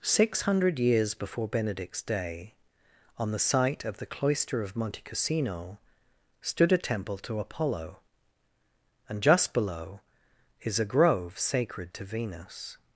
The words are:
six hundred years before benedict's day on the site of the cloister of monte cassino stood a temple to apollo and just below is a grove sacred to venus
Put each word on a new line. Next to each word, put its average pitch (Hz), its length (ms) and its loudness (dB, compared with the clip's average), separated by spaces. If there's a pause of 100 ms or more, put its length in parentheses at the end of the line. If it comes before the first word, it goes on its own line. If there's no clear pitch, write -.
six - 440 2
hundred 185 320 4
years 117 340 4
before 107 360 -4
benedict's 104 520 -2
day 90 520 -4 (640)
on 107 160 0
the 104 60 -2
site 131 440 2
of 107 140 -6
the - 100 -8
cloister 139 560 -2
of 98 140 -6
monte 110 240 -4
cassino 98 800 -4 (600)
stood - 300 2
a 185 60 6
temple 104 400 -4
to 107 240 -4
apollo 92 580 -4 (1080)
and 104 120 -4
just - 320 6
below 92 460 -2 (600)
is 107 180 -2
a 110 60 2
grove 107 540 2
sacred 107 560 -4
to 104 100 -8
venus 98 720 -8 (180)